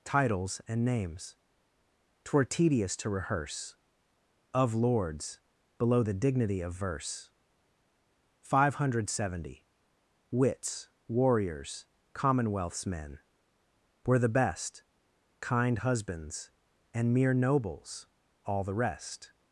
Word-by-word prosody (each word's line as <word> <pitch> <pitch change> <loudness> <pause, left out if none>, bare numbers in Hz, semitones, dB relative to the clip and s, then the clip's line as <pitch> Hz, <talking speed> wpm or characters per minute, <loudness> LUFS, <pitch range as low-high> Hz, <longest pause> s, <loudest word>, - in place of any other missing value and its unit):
Titles 105 -9 +1
and 115 +1 -2
names 100 -8 -2 0.9
'twere 140 -4 +4
tedious 135 - +3
to 110 - -4
rehearse 95 -2 -4 0.8
Of 130 -3 +3
lords, 110 -10 0 0.4
below 120 +1 +4
the 105 -2 -1
dignity 110 -4 +1
of 85 0 -6
verse. 90 -4 -6 1.1
Five 140 +1 +4
hundred 120 -8 0
seventy 90 - -5 0.7
Wits, - - 0 0.2
warriors, 110 - +1 0.3
commonwealth's 110 -11 0
men, 75 -7 -7 0.9
were 125 +1 +6
the 120 -2 +3
best: 130 0 0 0.6
Kind 120 -2 +1
husbands, 100 -10 -3 0.4
and 120 +1 +1
mere 130 +1 +5
nobles, 130 +2 0 0.4
all 100 -1 -1
the 100 0 -4
rest. 120 +1 -4
115 Hz, 100 wpm, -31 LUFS, 95-125 Hz, 1.1 s, were